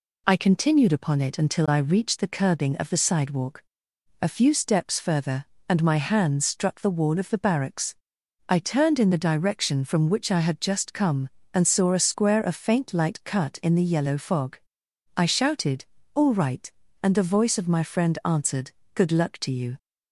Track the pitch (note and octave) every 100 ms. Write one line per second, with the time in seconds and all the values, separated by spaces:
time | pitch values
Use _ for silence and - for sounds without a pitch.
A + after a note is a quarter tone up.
0 | _ _ - F#3+ G3 F#3+ D4 D#4 A3+ D3+
1 | - C#3+ C3+ - D3+ - D3+ D3 C#3 F#3+
2 | A3+ - G3+ - G3 D#3 C#3+ C#3 D#3+ F3
3 | - E3 C#3 C#3 C3 - _ _ _ _
4 | _ _ E3+ - B3+ D4+ - G3 - -
5 | - D3+ C#3 C3 - - - F3 E3 D#3
6 | C#3+ G#3+ E3 C#3+ - - F#3+ - G#3 E3+
7 | D3+ E3 F#3+ G#3 G#3+ D#3+ C3+ - - -
8 | _ _ _ _ - F3+ - B3+ D#4+ C#4
9 | G3+ F3 E3+ D#3 F#3+ G#3 - C#3 C3+ E3
10 | D#3 G#3+ - F3+ E3 D#3+ - G3 - -
11 | G3 C#3 C3+ - - F#3 F3 - F3+ F3+
12 | - - G#3 G#3+ G3 E3 - A#3+ C4 F3
13 | D#3+ - - G#3 C#3 - E3 E3+ F3 E3
14 | C#3+ C#3+ - E3+ C3 - _ _ _ _
15 | _ - E3+ - C4+ D4+ D3+ C3+ - -
16 | - - D4 G3+ C#3 G2 - _ _ _
17 | G3 G3 F3+ G3+ A#3 - F3 E3+ D#3+ -
18 | E3+ D#3+ E3+ D#3+ - C3+ C3 _ _ -
19 | E3+ E3 E3+ - - B2+ B2 C3 _ _
20 | _